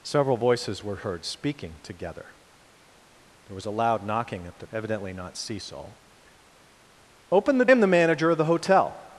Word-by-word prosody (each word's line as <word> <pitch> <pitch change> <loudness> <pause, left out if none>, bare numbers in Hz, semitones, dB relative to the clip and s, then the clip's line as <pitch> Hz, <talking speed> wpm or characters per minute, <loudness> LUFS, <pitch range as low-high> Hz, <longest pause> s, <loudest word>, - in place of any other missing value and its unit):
Several 140 -3 +1
voices 120 -4 -1
were 100 -2 -8
heard 85 -4 -9
speaking 140 - -7
together. - - -14 1.1
There 95 - -17
was 95 - -13
a 105 - -6
loud 115 -1 0
knocking 105 -3 -5
at 90 - -18
the - - -15
evidently 110 -3 -7
not 90 -1 -13
Cecil, - - -11 1.3
"Open 210 +10 +3
the 250 - +4
am 260 -2 +8
the 200 - +6
manager 165 -3 +4
of 165 - +2
the 160 - +2
hotel! 170 +3 +2
120 Hz, 155 wpm, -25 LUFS, 100-165 Hz, 1.3 s, am